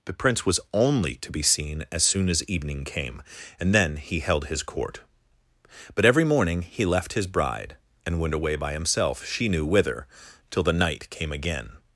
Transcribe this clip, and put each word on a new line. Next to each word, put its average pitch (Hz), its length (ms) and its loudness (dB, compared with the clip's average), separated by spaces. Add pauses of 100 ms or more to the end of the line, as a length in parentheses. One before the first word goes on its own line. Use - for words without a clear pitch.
The - 80 -8
prince - 320 0
was 92 140 8 (140)
only 110 440 4
to - 140 -12
be 78 100 -2
seen 76 500 0
as 82 120 0
soon 95 260 2
as 85 160 0
evening 73 400 -4
came, 69 360 -8 (380)
and 92 140 2
then 82 240 4
he 80 220 -6
held 78 280 0
his 73 160 -6
court; - 380 -8 (920)
but - 120 2
every 127 180 6
morning 95 400 2
he 101 220 -2
left 87 280 0
his 98 140 -2
bride, 71 500 -4 (280)
and 82 140 -2
went 80 140 0
away 78 220 -2
by 73 180 -6
himself, 80 520 -2
she - 220 -4
knew 82 180 0
whither, 80 420 2 (420)
till 92 140 0
the 82 100 4
night 82 360 0
came 80 220 -8
again. 73 460 -6 (180)